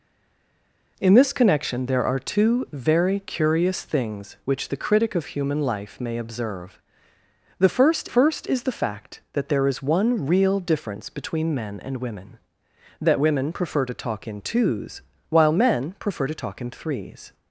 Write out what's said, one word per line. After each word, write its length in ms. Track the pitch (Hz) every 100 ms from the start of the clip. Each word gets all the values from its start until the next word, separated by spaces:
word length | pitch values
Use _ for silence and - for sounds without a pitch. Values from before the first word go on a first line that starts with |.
| _ _ _ _ _ _ _ _ _ _
In 140 | 185
this 220 | 208 277
connection 540 | - 233 147 - 127 127
there 180 | 127 117
are 120 | 131
two 480 | - - 220 240 -
very 480 | 143 120 160 180 196
curious 640 | - - 156 160 180 185
things 560 | - 143 113 104 101 - -
which 240 | 135 -
the 80 | 147
critic 360 | - 214 226
of 120 | 175 -
human 340 | 143 139 147
life 400 | 139 104 104 -
may 160 | 120 117
observe. 640 | 113 110 113 95 90 - _ _ _ _ _ _ _ _
The 100 | 185
first 400 | - 285 330
first 420 | - 247 294 - -
is 160 | 262
the 160 | - -
fact 420 | 113 101 - - _
that 160 | 143 131
there 180 | 139 135
is 160 | 127
one 460 | 139 170 226 240 139
real 320 | 185 190 196
difference 500 | 175 151 - 104 -
between 460 | - - 160 160 139
men 240 | 107 101
and 200 | - 131
women; 380 | 123 107 101 104 _ _ _ _ - _
that 180 | 156 139
women 360 | 156 147 139
prefer 320 | - 170 151 127
to 80 |
talk 340 | 120 127 107 -
in 140 | 104
twos, 580 | - 233 208 107 95 - _ _ _
while 240 | 160 156
men 400 | 165 247 131 143 190
prefer 280 | 208 - 135
to 60 |
talk 260 | 160 107 -
in 100 | 123
threes. 600 | - 160 127 - - - _ _